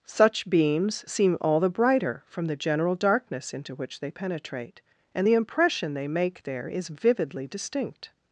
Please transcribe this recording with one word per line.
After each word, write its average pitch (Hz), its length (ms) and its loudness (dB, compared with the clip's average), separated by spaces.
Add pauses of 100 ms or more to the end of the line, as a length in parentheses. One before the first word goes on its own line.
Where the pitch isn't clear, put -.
Such - 420 4
beams 165 580 2
seem 190 340 2
all 156 180 4
the 185 100 2
brighter 220 560 0
from 175 200 -6
the 156 100 -2
general 160 400 0
darkness 196 580 -2
into 135 220 -10
which 135 240 -10
they 139 100 -8
penetrate, 147 720 -10 (320)
and 185 140 0
the 226 100 6
impression 226 580 0
they 139 140 -4
make 180 360 -2
there 131 260 -8
is 180 200 -6
vividly 151 600 0
distinct. - 640 -8 (200)